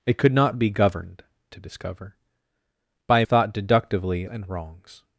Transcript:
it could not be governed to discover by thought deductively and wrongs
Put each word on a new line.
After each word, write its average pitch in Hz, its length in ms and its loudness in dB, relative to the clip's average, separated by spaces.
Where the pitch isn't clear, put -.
it 120 120 0
could 131 160 4
not 135 240 2
be 113 120 2
governed 92 540 -2
to - 100 -20
discover 95 560 -14
by 117 180 4
thought 113 320 2
deductively 95 720 0
and 101 220 -12
wrongs 87 560 -14